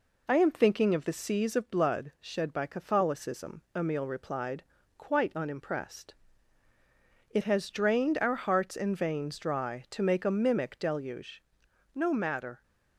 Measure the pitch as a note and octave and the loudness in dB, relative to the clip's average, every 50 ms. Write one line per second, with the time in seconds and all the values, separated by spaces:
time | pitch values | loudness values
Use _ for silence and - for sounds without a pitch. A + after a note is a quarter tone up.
0 | _ _ _ _ _ - B3+ D#4 F#4 D#4+ - - A#3+ G#3+ G#3 - A3 G#3 F3+ D#3 | _ _ _ _ _ 2 4 6 6 4 6 6 4 4 6 4 2 4 4 2
1 | - - D#3 - - - G#3 G3+ G#3+ A3+ - B3 A3 _ - F3+ E3 C#3+ A#2+ - | 0 -2 -6 -4 -4 -2 0 0 0 0 -2 -4 -4 _ 2 2 2 2 2 -2
2 | C3+ C#3+ _ _ - - - F3+ D#3+ D3 - D3+ C#3 C#3+ - F3 - - G#3+ G3+ | -6 -10 _ _ -16 -8 -4 -4 -4 -2 -2 -4 -6 -4 -6 -10 -4 0 2 2
3 | F#3+ D#3+ C#3+ - - C3 C3+ - - - - D#3+ _ _ _ F3+ E3+ D#3+ D#3 C#3+ | 4 2 0 -4 -6 -8 -8 -8 -10 -12 -12 -14 _ _ _ -4 -2 -2 -2 -2
4 | C#3 C3+ C3 C3 - - D3 C3 B2 B2+ C3+ E3 _ _ _ _ _ _ _ - | -2 -4 -6 -8 -6 -6 -6 -4 -4 -4 -6 -8 _ _ _ _ _ _ _ -20
5 | - - C#4+ D4 B3+ - - D#3+ D#3+ D3 C#3+ C#3 - - F3 C3 - - - - | -6 0 2 2 2 0 -2 -4 -4 -4 -6 -8 -6 -6 -6 -6 -6 -8 -14 -20
6 | - - _ _ _ - _ _ _ _ _ _ _ _ _ _ _ _ _ _ | -20 -20 _ _ _ -20 _ _ _ _ _ _ _ _ _ _ _ _ _ _
7 | _ _ _ _ _ _ - G#3+ - G#3 G3+ G3 - - - - G3+ G#3 A3 A#3+ | _ _ _ _ _ _ -2 -2 2 2 0 0 0 -4 -4 0 2 2 4 4
8 | C4 D4 D#4 - - A#3+ B3+ B3 - - F#3 F#3 F#3 - - - G3+ G3+ G3 F3+ | 2 2 0 0 0 0 -2 -2 0 2 2 2 2 0 -6 -4 -2 -2 0 0
9 | F3+ D#3+ D#3 D3 C#3+ D3 - - - E3 D3 C3+ C3 A#2+ A#2 B2+ C3+ _ - - | 0 0 0 -2 -4 -4 -8 -6 -4 -2 -2 0 -2 -4 -6 -8 -12 _ -4 0
10 | G3 F#3 F#3 F#3 F#3+ G3+ G3 G3+ A3+ B3+ B3 F3+ C3 - - _ - E3 D3+ D3 | 2 2 2 2 2 0 0 2 2 2 2 2 -2 -4 -6 _ -2 -2 -2 -2
11 | C3+ C3 B2 B2+ C3 - - - _ _ _ _ _ _ _ _ _ _ _ C4+ | -4 -6 -8 -10 -12 -14 -18 -20 _ _ _ _ _ _ _ _ _ _ _ -2
12 | D#4+ F4 D#4+ A3+ F#3 D#3 D3 B2+ B2 B2 A#2+ _ _ _ _ _ _ _ _ | 0 0 0 0 0 0 -2 -4 -6 -8 -12 _ _ _ _ _ _ _ _